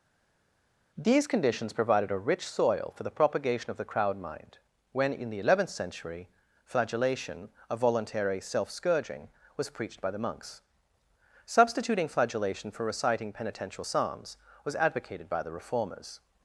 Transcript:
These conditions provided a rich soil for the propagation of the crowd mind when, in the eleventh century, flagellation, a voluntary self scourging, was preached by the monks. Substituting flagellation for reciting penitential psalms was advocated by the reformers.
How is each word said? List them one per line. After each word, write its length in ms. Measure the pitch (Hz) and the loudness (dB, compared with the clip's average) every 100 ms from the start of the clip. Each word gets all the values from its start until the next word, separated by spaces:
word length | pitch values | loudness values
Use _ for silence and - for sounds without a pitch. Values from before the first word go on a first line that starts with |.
| _ _ _ _ _ _ _ _ _ - | _ _ _ _ _ _ _ _ _ -2
These 280 | 165 277 | 4 4
conditions 480 | 285 233 131 110 113 | 4 4 4 2 -4
provided 380 | - 113 104 101 | 0 4 4 4
a 80 | 98 | 0
rich 280 | 110 185 - | 0 0 -2
soil 460 | - 143 92 - | 2 4 4 -2
for 60 | - | -2
the 160 | 104 - | -2 4
propagation 540 | 151 156 135 120 - | 4 4 0 0 -4
of 60 | 101 | -6
the 80 | |
crowd 300 | 110 117 104 | -2 2 2
mind 440 | 98 85 76 - - _ _ _ | 0 -6 -10 -14 -20 _ _ _
when, 200 | 127 139 | 0 0
in 200 | 139 120 | 0 -6
the 80 | 107 | -2
eleventh 320 | 110 190 185 | 4 4 2
century, 580 | - 90 - 82 85 92 _ _ _ | -4 -6 -6 -10 -10 -14 _ _ _
flagellation, 840 | _ 127 113 95 127 131 - 82 104 _ - | _ -2 0 0 0 -2 -6 -10 -14 _ -8
a 40 | |
voluntary 640 | 113 123 117 107 110 98 95 | 2 2 2 -2 -2 0 -2
self 300 | - 120 98 | -2 -4 -2
scourging, 600 | - 180 160 120 67 82 _ - - | -2 0 0 -2 -12 -14 _ -14 -6
was 140 | - | -6
preached 300 | - 110 - | -6 -8 -4
by 100 | 95 | -4
the 100 | 101 | -2
monks. 400 | 113 78 - - _ _ _ _ _ _ _ - - | -4 -4 -12 -18 _ _ _ _ _ _ _ -20 2
Substituting 600 | - 233 269 233 214 156 | 6 6 4 0 0 2
flagellation 600 | - 117 110 101 95 107 | 2 2 2 -2 -2 -8
for 160 | - | -4
reciting 480 | 113 104 127 113 107 | -4 0 0 0 -4
penitential 520 | - 110 - 95 - | -6 -6 -6 -8 -8
psalms 540 | 87 151 107 - - - - - | -2 0 0 -4 -14 -20 -20 -10
was 100 | - | -8
advocated 540 | 143 160 131 - 95 82 | 0 0 0 -8 -12 -4
by 140 | 85 | -4
the 100 | 80 | -4
reformers. 680 | 85 - 120 101 - - - _ _ | -8 -4 -2 -2 -6 -14 -18 _ _